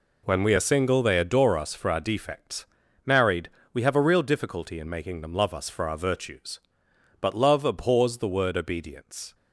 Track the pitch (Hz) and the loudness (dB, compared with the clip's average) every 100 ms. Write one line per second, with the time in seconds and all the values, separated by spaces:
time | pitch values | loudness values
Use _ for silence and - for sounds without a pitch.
0 | _ _ - 95 104 95 - 143 131 131 | _ _ -2 2 4 2 4 2 4 2
1 | 113 90 87 123 131 80 78 - 98 82 | 4 2 2 4 4 2 -4 -6 -2 -2
2 | 80 107 - 73 _ - - _ _ _ | -2 -4 -6 -14 _ -14 -14 _ _ _
3 | - 135 113 87 85 _ _ 123 127 139 | 2 4 4 2 -6 _ _ -2 2 2
4 | 147 180 131 143 - 87 82 82 80 82 | 4 2 2 -2 -2 -6 -8 -10 -8 -8
5 | 85 85 78 90 101 80 - - 82 78 | -8 -8 -6 0 0 -2 -12 -6 -6 -2
6 | 92 85 - 67 - - _ _ _ _ | -2 -2 -6 -16 -16 -18 _ _ _ _
7 | _ _ 95 104 139 147 139 95 - 123 | _ _ -4 2 2 4 0 -2 2 2
8 | 123 120 104 95 92 90 85 87 78 65 | 2 0 -4 0 0 -2 -4 -6 -8 -16
9 | _ - - _ _ | _ -16 -16 _ _